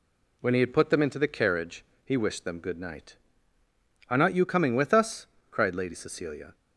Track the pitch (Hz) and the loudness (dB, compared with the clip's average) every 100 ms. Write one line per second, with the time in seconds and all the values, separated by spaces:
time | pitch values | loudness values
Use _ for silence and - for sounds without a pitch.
0 | _ _ _ _ 123 123 123 151 156 151 | _ _ _ _ 0 2 2 2 4 4
1 | 143 139 147 - 107 85 85 - _ _ | 2 0 -4 0 0 0 -4 -12 _ _
2 | - 131 104 - 92 85 92 85 90 73 | -4 0 0 -4 -10 -8 -8 -8 -10 -12
3 | - - _ _ _ _ _ _ _ _ | -18 -20 _ _ _ _ _ _ _ _
4 | - 127 175 180 180 180 147 117 143 220 | -2 2 2 2 0 2 2 0 4 4
5 | 214 - - _ _ - 101 90 92 85 | 2 -10 -18 _ _ -2 0 0 -8 -10
6 | 85 - 85 73 73 _ _ | -14 -12 -10 -12 -16 _ _